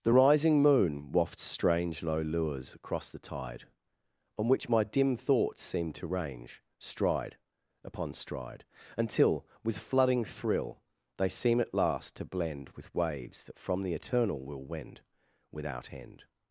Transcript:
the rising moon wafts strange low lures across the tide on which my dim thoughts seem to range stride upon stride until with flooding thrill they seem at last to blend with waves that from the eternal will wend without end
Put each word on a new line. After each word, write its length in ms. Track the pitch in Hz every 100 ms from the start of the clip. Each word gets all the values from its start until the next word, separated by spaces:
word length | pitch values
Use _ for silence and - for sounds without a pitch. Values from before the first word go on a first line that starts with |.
the 100 | 117
rising 500 | 123 135 151 160 151
moon 500 | 147 135 90 71 71
wafts 320 | 87 82 -
strange 580 | - - 92 85 87 78
low 200 | 82 80
lures 520 | 78 82 80 67 65
across 360 | - - 85 -
the 100 | 76
tide 460 | - 73 62 60 - _ _ _ _ _ _ -
on 100 | 113
which 240 | 127 -
my 140 | 113
dim 340 | 104 135 135 120
thoughts 460 | - 131 82 -
seem 280 | - 90 85
to 120 | -
range 560 | 82 90 78 62 60 - _ _
stride 640 | - - 98 76 55 - _ _ _ _
upon 300 | - - 80
stride 520 | - - 69 62 55 - - -
until 520 | - 117 - 127 76 _ _
with 160 | 113 110
flooding 440 | - 131 131 127
thrill 600 | 110 - 113 92 60 57 _ _ _ -
they 120 | 95
seem 300 | - 123 117
at 140 | -
last 420 | 98 85 69 - -
to 100 | 73
blend 420 | 92 82 71 69
with 220 | - -
waves 540 | 87 82 73 58 - -
that 100 | -
from 240 | - 92
the 140 | 95
eternal 500 | 80 - 123 113 73
will 180 | 67 71
wend 380 | 67 80 58 - _ _ _ _ _
without 400 | 76 73 64 -
end 340 | 69 58 50 - _ _